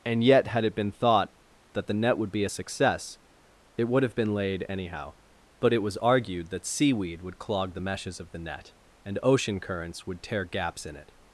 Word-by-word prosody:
And 115 0 +1
yet 135 -2 +8
had 115 0 0
it 110 - 0
been 105 -2 -1
thought 115 +3 +4 0.4
that - - -4
the - - -2
net 115 +4 +3
would 110 -3 -3
be 105 -1 -1
a 100 - 0
success - - -1 0.6
it 115 0 +1
would 130 +2 +4
have 120 -5 -1
been 110 -3 +1
laid 95 -2 -2
anyhow, 90 -7 -8 0.5
but 120 - +4
it 115 -3 +3
was 105 -2 -3
argued 110 -9 +2
that 90 -1 -8
seaweed 100 - +1
would 90 0 -12
clog 95 -5 -3
the 95 - -8
meshes 95 0 -6
of 90 -1 -16
the 85 - -12
net 85 -2 -11 0.3
and 100 0 -5
ocean 125 -6 +3
currents 85 -3 -8
would 90 -2 -9
tear 100 +2 -3
gaps 90 -1 -5
in - - -11
it. - - -19
100 Hz, 210 wpm, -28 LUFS, 90-115 Hz, 0.6 s, yet